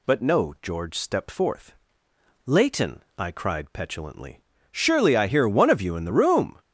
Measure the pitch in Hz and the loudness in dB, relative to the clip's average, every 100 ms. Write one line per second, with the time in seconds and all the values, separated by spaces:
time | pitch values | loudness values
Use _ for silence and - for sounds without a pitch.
0 | - 131 127 165 80 71 - 85 85 - | 0 0 2 2 0 -6 -8 -6 -6 -8
1 | - 101 - - 175 - - _ _ _ | -6 -6 -6 -4 -4 -4 -14 _ _ _
2 | _ _ _ _ - 156 190 - 90 - | _ _ _ _ 0 2 2 0 -4 -6
3 | _ - 87 - 98 80 73 - - - | _ -8 -8 -4 -4 -4 -8 -10 -10 -8
4 | 78 - 139 - _ _ _ - - 320 | -12 -12 -16 -18 _ _ _ -4 0 4
5 | 196 117 101 143 117 104 262 160 90 82 | 4 4 2 2 2 4 4 4 0 -4
6 | 82 117 311 330 - - _ | 0 2 4 2 0 -10 _